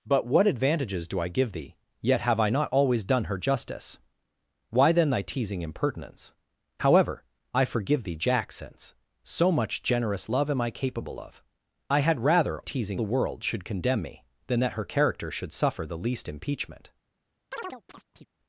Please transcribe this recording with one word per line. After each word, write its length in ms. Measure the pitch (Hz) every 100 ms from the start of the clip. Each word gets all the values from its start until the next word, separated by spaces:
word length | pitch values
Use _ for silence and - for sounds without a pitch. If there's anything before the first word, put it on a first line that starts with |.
But 200 | 110 135
what 220 | 120 147 208
advantages 600 | 123 131 160 113 92 85
do 120 | 95
I 80 | 87
give 240 | 107 127
thee? 240 | 87 69 - _ _
Yet 200 | 113 127
have 180 | 123 110
I 100 | 107
not 220 | 127 147
always 340 | 135 139 120
done 200 | 98 127
her 120 | 85 98
justice? 640 | - - - 57 - - _ _ _ _ _ _ _
Why 220 | 113 147
then 200 | 170 156
thy 100 | 113
teasing 400 | 98 139 101 95
impertinence? 720 | 80 - 143 85 60 - - _ _ _ _ _
However, 440 | 139 170 120 69 _ _ _
I 120 | 127
forgive 380 | 135 120 98 143
thee, 120 | 92
Jack 360 | 80 123 123 -
since 440 | - 71 - - _ _ _
(so 280 | - - 180
much 320 | 156 110 -
generous 440 | - 120 113 98 -
love 220 | 123 143
am 100 | 135
I 120 | 120
capable 480 | - 131 - 76 62
of!) 240 | 52 - _ _ _ _ _
I 120 | 147
had 200 | 143 143
rather 420 | 123 175 120 76
teasing 400 | - 135 101
the 80 | 101
world 400 | 104 127 92 65
should 220 | - 110
condemn 380 | - 98 120 123
me, 220 | 76 - _ _ -
than 140 | 120
that 140 | 123
her 100 | -
character 480 | 101 139 143 - 82
should 200 | - 85
suffer 320 | - 143 -
the 140 | 78 82
least 300 | 110 127 -
impeachment. 640 | 76 - 143 - 65 - _ _ _ _ _ _ 523 381 247 _ 208 - - 135 _